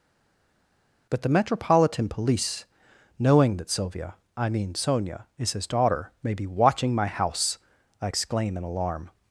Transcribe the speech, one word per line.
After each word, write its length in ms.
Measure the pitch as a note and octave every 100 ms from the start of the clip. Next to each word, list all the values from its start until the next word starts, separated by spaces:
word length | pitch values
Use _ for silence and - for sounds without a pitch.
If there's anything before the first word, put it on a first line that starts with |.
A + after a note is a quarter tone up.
| _ _ _ _ _ _ _ _ _ _ _
"But 120 | B2+
the 60 | C3
metropolitan 800 | D#3+ G#3+ - - E3 D#3+ - G#2+
police, 560 | - A#2 A#2 - - - _ _ _ _ -
knowing 380 | B2 D3 C3 F#2
that 140 | E2
Sylvia 440 | - F#2+ F2 E2+ - _ -
I 120 | A2+
mean 260 | A2+ F#2+
Sonia 520 | E2+ - B2+ F#2+ E2+ - -
is 140 | A#2+
his 140 | G#2 -
daughter, 460 | A#2+ B2 D2+ - _
may 120 | A#2
be 120 | G2+ F#2+
watching 480 | F#2 B2 - B2+
my 120 | A#2 G2+
house!" 520 | - F2+ - - - _ _ _ _
I 80 | G#2
exclaim 500 | - - A2+ A2 F2+
in 60 |
alarm. 480 | F2 F2+ F2+ D#2+ F2 _ _